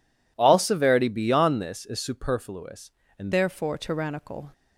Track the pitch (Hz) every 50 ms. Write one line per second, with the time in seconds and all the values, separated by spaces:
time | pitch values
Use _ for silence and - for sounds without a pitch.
0 | _ _ _ _ _ _ _ - 117 131 165 185 - - 214 160 139 135 127 127
1 | 123 123 101 110 110 113 127 147 165 165 143 113 92 82 92 - - - 113 -
2 | - - - _ - - 127 113 - - 98 90 78 - - - - - _ _
3 | _ _ _ - 98 98 185 185 190 180 - - 165 151 143 - - - 165 156
4 | 156 151 147 147 _ - - - 143 143 - _ _ _ _